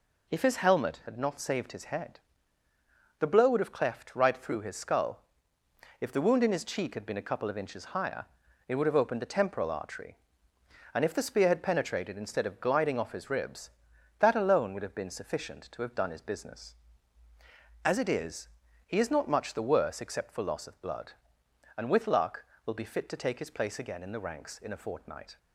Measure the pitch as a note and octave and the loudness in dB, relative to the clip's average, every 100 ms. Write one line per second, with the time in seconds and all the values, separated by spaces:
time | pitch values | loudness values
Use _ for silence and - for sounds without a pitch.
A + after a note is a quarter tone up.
0 | _ _ _ E3 C4 B3 F#3 F#3 F#2+ - | _ _ _ 2 2 4 6 6 4 -4
1 | - A2 C#3 - - C3 - G2 - D3+ | -14 -4 -4 -4 -2 -2 -2 -12 -8 -8
2 | - - _ _ _ _ _ _ _ _ | -8 -16 _ _ _ _ _ _ _ _
3 | _ _ D3+ G3+ B3+ A#3 F#3 - C3+ - | _ _ 6 8 8 4 0 0 -2 -2
4 | - B2 C3 B2+ - A#2 G2+ - - C#3+ | -12 4 4 4 -4 -4 -4 -8 0 0
5 | C2+ - _ _ _ _ _ _ - - | 0 -4 _ _ _ _ _ _ -20 -10
6 | B2 C#3 F3 B3+ A#3 F3 - - B2 - | -2 2 4 4 4 0 -4 -4 -4 -6
7 | G#2 G2+ - B2+ G#2+ G2+ F#2+ F#2+ - F#3 | -6 -6 -4 -2 -2 -4 -8 -12 -8 -6
8 | E3 A1+ - _ _ _ - C3 D#3 D3 | -6 -8 -14 _ _ _ -6 0 4 4
9 | A#2+ A#2 A#2 - G3+ - E2 D#2 - - | 2 -2 -2 0 0 0 -2 -2 -6 -12
10 | - - _ _ _ _ _ - - A#2+ | -14 -20 _ _ _ _ _ -20 -6 0
11 | D#3+ - - G#3+ F#3 E3+ - E3+ - F#2+ | 0 0 0 4 4 4 2 0 0 -4
12 | F#2+ G2 G#2 - G#2 F#2+ B2 C#3+ D3+ B2 | -4 -8 -4 -2 -2 -2 2 2 2 0
13 | G#2+ F#2+ - C3+ C#2+ - - _ _ - | -4 -8 -4 -4 -4 -10 -18 _ _ -20
14 | _ _ G#3+ A3+ F#3+ F#3 G#2 G2 F#2+ - | _ _ 4 4 4 4 4 -4 -6 -6
15 | F#2+ - - D3+ - D2+ - - A#2+ A#2 | -6 -8 -6 -6 -6 -14 -16 -8 -4 -2
16 | F#2+ D#2 - G2 - - - - - - | -2 -4 -6 -6 -8 -16 -20 -20 -20 -20
17 | _ _ - - - - - - D3+ G3+ | _ _ -20 -20 -20 -20 -20 0 2 4
18 | G3+ A2+ E2 - - _ _ _ _ F#3+ | 2 0 0 -10 -16 _ _ _ _ 0
19 | A#3 D4+ - C#3+ - - A2+ C#3+ D#2 - | 2 2 4 0 0 -4 4 4 4 -4
20 | A2+ - - - F#2 D2+ - _ F#2 B1 | -6 -6 -6 -6 -4 -4 -8 _ -8 -8
21 | - - _ _ _ _ - - A#2 G#3+ | -10 -20 _ _ _ _ -14 -8 0 0
22 | A3 A#2+ E2 - - - - A2+ A2 F3 | 4 2 2 -6 -18 -12 -8 -6 -4 -6
23 | - D3+ C3+ A#2+ D3 - G#2+ - A#2+ F2 | -6 -4 -4 -4 -10 -4 -4 -4 -8 -8
24 | F#2 A2 F#2 D2+ - - G#2+ G2 A2 F2 | -8 -6 -6 -8 -12 -12 -10 -8 -8 -10
25 | - D2+ - - _ | -10 -14 -16 -20 _